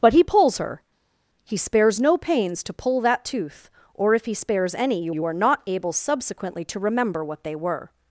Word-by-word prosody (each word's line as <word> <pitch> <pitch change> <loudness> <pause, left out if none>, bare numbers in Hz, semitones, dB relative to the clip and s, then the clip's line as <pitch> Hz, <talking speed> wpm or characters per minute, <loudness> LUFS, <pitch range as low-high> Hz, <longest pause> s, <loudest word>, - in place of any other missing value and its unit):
But 230 -1 +8
he 340 +3 +9
pulls 400 +3 +5
her. - - -7 0.6
He 210 - -5
spares 220 +4 +3
no 310 +6 +5
pains 215 - -1
to - - -9
pull 255 0 -1
that 240 +1 +2
tooth. 200 - -7 0.3
Or 210 +2 +3
if 230 0 +1
he 220 -3 -4
spares 185 -4 -1
any 235 -8 -1
you 165 -1 -4
you 160 +1 -3
are 165 - -2
not 235 - +3
able 185 -2 -3
subsequently 200 - -3
to 205 - -7
remember 210 -6 -1
what 155 0 -10
they 155 -1 -7
were. 170 0 -5
210 Hz, 205 wpm, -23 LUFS, 170-245 Hz, 0.6 s, he